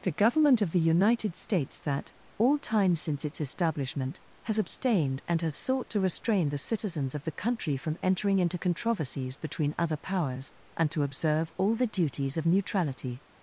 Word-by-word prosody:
The 185 - 0
Government 240 - +4
of 175 - -3
the 180 - +2
United 185 +5 +2
States 175 - +1
that 140 -2 -4 0.3
all 260 +6 +4
times 200 - +2
since 145 -2 +2
its 150 0 -2
establishment 140 -2 -1 0.2
has 220 -1 +2
abstained 185 - +1
and 170 -1 0
has 160 -3 +2
sought 260 +6 +2
to 210 - -1
restrain 190 - +2
the 145 - -3
citizens 160 - 0
of 150 - -5
the 160 - -5
country 195 - -2
from 155 +4 -5
entering 195 +1 +1
into 180 0 0
controversies 165 - -2
between 150 -1 -3
other 165 -3 -1
powers, 145 -7 -3 0.2
and 165 -2 +1
to 150 0 -1
observe 155 +3 +1
all 205 +4 +1
the 250 +2 +1
duties 145 - -1
of 165 0 -2
neutrality. 165 -8 -1
165 Hz, 175 wpm, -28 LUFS, 145-205 Hz, 0.3 s, Government